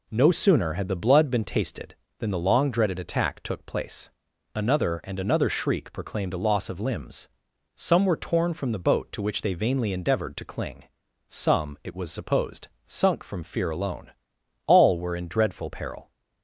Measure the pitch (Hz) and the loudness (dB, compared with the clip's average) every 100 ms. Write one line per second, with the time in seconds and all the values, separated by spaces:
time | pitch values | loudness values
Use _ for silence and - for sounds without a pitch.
0 | _ 110 147 - - 147 82 85 95 90 | _ 4 4 6 4 4 2 -2 -2 -2
1 | 110 147 147 120 107 110 101 - - - | 4 4 4 -2 0 -2 -2 -6 -14 -16
2 | _ _ 107 92 87 117 143 117 107 87 | _ _ -4 0 4 4 2 0 0 0
3 | 85 131 82 - - 90 - - - - | -4 -2 -2 -4 -8 -8 -4 -6 -6 -8
4 | - _ _ _ _ 110 104 147 95 85 | -12 _ _ _ _ -4 0 2 0 -2
5 | - 95 95 160 131 - - 90 - - | -6 -4 0 2 2 0 -2 -2 -4 -10
6 | 87 107 95 87 107 104 - 90 117 95 | -6 -4 -4 -2 0 0 -2 -6 -4 -4
7 | 62 - - _ _ _ _ - - 175 | -6 -10 -12 _ _ _ _ -8 2 4
8 | 196 165 - 165 175 165 131 107 87 98 | 4 0 0 0 0 -2 -2 0 2 2
9 | - - 104 - 101 87 110 135 110 92 | 0 -4 -2 -2 -4 -2 0 0 0 -2
10 | 92 123 78 73 - - 85 65 - _ | 0 0 -2 -8 -10 -6 -6 -8 -20 _
11 | _ _ _ - 165 110 76 76 - 87 | _ _ _ -2 2 2 0 -8 -10 -6
12 | 87 - - 135 78 - - _ - - | -4 -4 0 0 0 -8 -16 _ -4 2
13 | 190 156 - 92 82 117 87 80 98 67 | 2 0 -6 -8 -4 -2 -2 -2 -4 -6
14 | - _ _ _ _ _ - 180 131 85 | -12 _ _ _ _ _ 4 6 6 4
15 | 87 87 87 110 107 - 80 - 69 58 | -2 -4 -2 0 0 -2 -8 -6 -8 -8
16 | - _ _ _ | -14 _ _ _